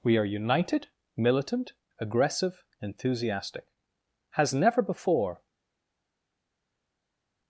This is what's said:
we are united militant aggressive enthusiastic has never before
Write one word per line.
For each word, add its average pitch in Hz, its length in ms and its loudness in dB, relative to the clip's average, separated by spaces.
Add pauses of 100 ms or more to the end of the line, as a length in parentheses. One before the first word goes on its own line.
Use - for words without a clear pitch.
we 117 140 4
are 107 80 2
united 117 600 -2 (280)
militant 135 580 0 (260)
aggressive 135 640 0 (180)
enthusiastic 110 840 -4 (680)
has 143 220 0
never 214 260 2
before 127 600 -2 (2000)